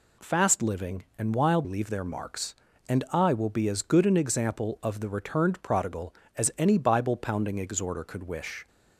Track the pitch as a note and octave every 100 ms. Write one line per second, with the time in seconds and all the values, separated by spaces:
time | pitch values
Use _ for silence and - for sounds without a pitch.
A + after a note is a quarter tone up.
0 | _ _ - E3 G3 - A2 F#2+ F#2 F#2
1 | - - A2 A2+ D3+ E3+ C3+ F#2+ G#2+ G#2
2 | F2+ D#2+ - - - - _ _ - B2+
3 | - E3 F#3 A#2 A2 A2+ G#2+ G#2 - D#3
4 | G3 F3+ C#3 B2 A2+ - A2 - A2+ G#2
5 | G#2 G2+ - D#3 E3+ F#3 - G2+ F#2 E2+
6 | F2+ _ _ - - - F3 G#3 B2 A#2
7 | B2 A#2 - G#2+ G#2 G2 F#2 F#2+ F2+ E2+
8 | D#2+ F#2+ F2+ D#2+ - - - _ _